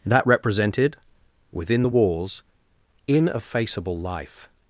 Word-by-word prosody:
That 125 Hz, +5 st, +3 dB
represented, 120 Hz, +3 st, +2 dB, 0.5 s
within 120 Hz, +1 st, -1 dB
the 125 Hz, -, +2 dB
walls, 95 Hz, -6 st, 0 dB, 0.7 s
ineffaceable 115 Hz, -, -1 dB
life. 90 Hz, 0 st, -10 dB
115 Hz, 90 wpm, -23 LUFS, 95-125 Hz, 0.7 s, That